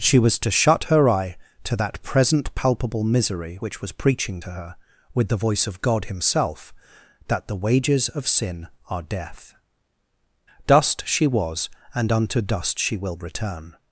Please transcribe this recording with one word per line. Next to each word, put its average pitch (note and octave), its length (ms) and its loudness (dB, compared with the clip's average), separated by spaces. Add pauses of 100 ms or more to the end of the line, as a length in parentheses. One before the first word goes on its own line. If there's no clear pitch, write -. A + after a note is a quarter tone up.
She - 160 4
was A2+ 220 4
to - 100 -4
shut - 360 2
her D3+ 220 4
eye F#2+ 300 0 (260)
to - 120 -2
that G2+ 260 -4
present C3+ 540 2
palpable A#2 480 0
misery G2 560 0
which G#2+ 220 -8
was G2+ 100 -8
preaching A2+ 500 -2
to F2+ 120 -10
her, E2+ 240 -10 (380)
with A#2 160 2
the A2+ 80 0
voice G#2+ 280 0
of G2 140 -10
God A2+ 260 0
Himself, F#2+ 680 -4 (540)
that G#2 200 -2
the A2 80 -4
wages B2+ 540 2
of D3 180 -6
sin F2 400 -4 (220)
are F2+ 120 -4
death. - 520 -10 (1120)
Dust - 420 4
she - 200 0
was, F2 420 0 (240)
and A2+ 180 0
unto A2+ 300 2
dust G2 380 -2
she - 180 -2
will F2+ 200 -4
return! E2+ 580 -8 (160)